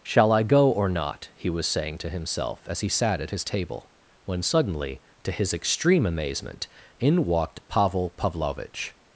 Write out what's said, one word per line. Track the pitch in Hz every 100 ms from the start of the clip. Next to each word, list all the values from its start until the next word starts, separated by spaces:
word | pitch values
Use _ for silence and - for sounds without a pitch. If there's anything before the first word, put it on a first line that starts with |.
"Shall | - - 110
I | 110
go | 107 143 139
or | 104 101
not?" | 90 73 - -
he | - 90
was | 85 -
saying | - 76 78
to | 82
himself, | 85 80 - 62 62 -
as | 90
he | 101
sat | - 113 87
at | 80
his | 92
table. | - 101 87 55 - _ _ _
When | - 90
suddenly, | - 160 120 76 71 65 _ _
to | -
his | - 98
extreme | 85 - - 165 180
amazement, | 98 80 73 67 - - - - - _
in | 131 175
walked | 95 85 78 - _
Pavel | 110 98 92 90
Pavlovitch. | - 95 82 76 69 50 - - - _